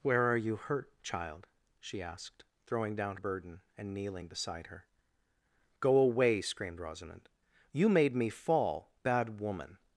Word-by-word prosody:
"Where 120 Hz, -3 st, +4 dB
are 120 Hz, -, +4 dB
you 110 Hz, -1 st, -1 dB
hurt, 105 Hz, -, -4 dB
child?" 85 Hz, -3 st, -7 dB, 0.3 s
she -, -, -8 dB
asked, -, -, -11 dB, 0.2 s
throwing 110 Hz, -3 st, -2 dB
down 100 Hz, -2 st, -4 dB
burden 90 Hz, -2 st, -7 dB, 0.2 s
and 100 Hz, -1 st, -9 dB
kneeling 100 Hz, -3 st, -7 dB
beside 85 Hz, 0 st, -6 dB
her. -, -, -17 dB, 0.9 s
"Go 135 Hz, 0 st, +6 dB
away," 125 Hz, -5 st, +6 dB
screamed 90 Hz, -3 st, -5 dB
Rosamond. 80 Hz, -2 st, -12 dB, 0.4 s
"You 190 Hz, +10 st, +5 dB
made 150 Hz, -, +6 dB
me 120 Hz, -3 st, +1 dB
fall, 150 Hz, +6 st, 0 dB
bad 120 Hz, -4 st, +1 dB
woman!" 100 Hz, -9 st, -7 dB
105 Hz, 145 wpm, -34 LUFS, 95-125 Hz, 0.9 s, Go